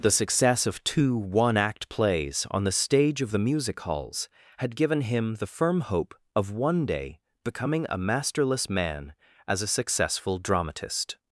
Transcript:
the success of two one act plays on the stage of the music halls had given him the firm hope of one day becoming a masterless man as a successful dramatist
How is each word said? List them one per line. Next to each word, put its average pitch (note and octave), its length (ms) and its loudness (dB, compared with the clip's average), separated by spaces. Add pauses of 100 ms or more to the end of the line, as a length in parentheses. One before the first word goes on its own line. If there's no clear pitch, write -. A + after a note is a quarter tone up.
the G#2+ 80 4
success B2 560 4
of - 180 -2
two C3+ 320 2
one A2 420 2
act G#2 300 -2
plays E2+ 640 0
on G2 140 0
the G2 80 2
stage C#3+ 500 2
of A2 120 -2
the G#2+ 60 2
music B2 420 0
halls C#2+ 500 -4 (260)
had B2 180 -4
given D3+ 280 2
him A2+ 320 0
the G#2 120 -4
firm E3+ 360 0
hope F2 320 -2 (200)
of G2+ 160 0
one C#3+ 360 0
day C#2 340 -6 (240)
becoming D3 460 -2
a F#2+ 80 -4
masterless C3 720 0
man D2+ 420 -4 (340)
as G2 140 0
a G#2 80 -4
successful - 720 -2
dramatist - 800 -2 (220)